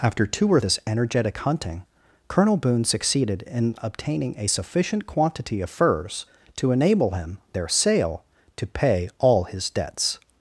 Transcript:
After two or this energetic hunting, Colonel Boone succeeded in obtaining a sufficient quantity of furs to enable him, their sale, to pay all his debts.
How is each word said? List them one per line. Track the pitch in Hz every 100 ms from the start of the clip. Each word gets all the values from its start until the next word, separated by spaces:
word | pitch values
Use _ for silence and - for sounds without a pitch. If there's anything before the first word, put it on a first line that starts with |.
After | 120 -
two | 104 - 208
or | 160
this | 101 - -
energetic | 110 120 127 113 -
hunting, | 143 160 - 85 - _ _ _ _
Colonel | - 208 196
Boone | 127 120
succeeded | 113 - - 143 113 95
in | - 120 117 113
obtaining | 113 - - 151 127 -
a |
sufficient | 104 - 95 175 180 214 -
quantity | - 156 - - 104
of | 87
furs | - 170 82 90 - - _ _ -
to | 131
enable | 127 160 214 113
him, | 92 82 98 _
their | 95 82
sale, | - 208 214 85 78 _ _ _ -
to |
pay | 104 - 139 92 90 _
all | 131 107
his | 85 95 -
debts. | - 76 - - - _ _